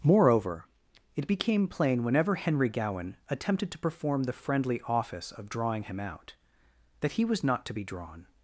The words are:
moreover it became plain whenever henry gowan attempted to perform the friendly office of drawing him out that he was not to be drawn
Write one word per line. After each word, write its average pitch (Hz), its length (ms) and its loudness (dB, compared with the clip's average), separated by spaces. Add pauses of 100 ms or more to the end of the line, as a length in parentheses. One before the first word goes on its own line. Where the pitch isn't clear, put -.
moreover 117 600 6 (500)
it 143 120 -4
became 202 400 2
plain 131 360 0
whenever 151 300 2
henry 143 360 0
gowan 101 480 -4 (120)
attempted 190 420 -2
to - 60 -12
perform 147 460 -2
the 123 100 -2
friendly 127 540 0
office 117 440 -2
of 104 180 -14
drawing 113 340 -2
him 95 160 -8
out 98 340 -10 (680)
that 147 120 -2
he 226 120 2
was 226 180 0
not 131 240 0
to 117 60 -10
be 110 120 -6
drawn 85 460 -12 (140)